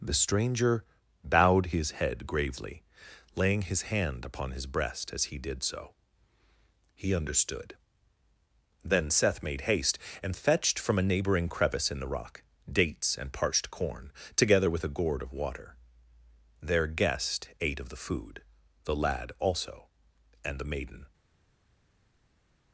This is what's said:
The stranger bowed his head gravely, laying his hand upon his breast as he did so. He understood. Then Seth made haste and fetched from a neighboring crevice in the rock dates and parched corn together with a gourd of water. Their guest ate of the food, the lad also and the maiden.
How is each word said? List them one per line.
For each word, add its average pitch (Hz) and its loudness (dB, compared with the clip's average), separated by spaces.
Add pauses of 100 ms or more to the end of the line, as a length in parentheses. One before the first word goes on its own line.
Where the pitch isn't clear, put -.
The - -2
stranger 117 2 (400)
bowed 90 8
his 78 0
head 62 -4
gravely, 65 -4 (540)
laying 98 2
his 90 -2
hand 76 -2
upon 65 -6
his 67 -6
breast 67 -4
as - -2
he 73 -10
did 65 -6
so. - -8 (1000)
He 95 0
understood. - -2 (1080)
Then 80 2
Seth 101 2
made 71 -4
haste - 0 (240)
and 92 -2
fetched - 2
from 107 2
a 92 4
neighboring 95 2
crevice - 0
in 69 -6
the 67 -6
rock 64 -8 (300)
dates 80 0
and 67 -8
parched - 0
corn - -6 (240)
together 98 6
with 82 0
a 78 -2
gourd 73 0
of 65 -8
water. 69 -6 (840)
Their 82 2
guest 78 -2 (100)
ate 73 -2
of 60 -10
the - -12
food, - -6 (420)
the 76 0
lad 69 -2
also - -2 (580)
and 71 -6
the 71 -6
maiden. 71 -8 (1700)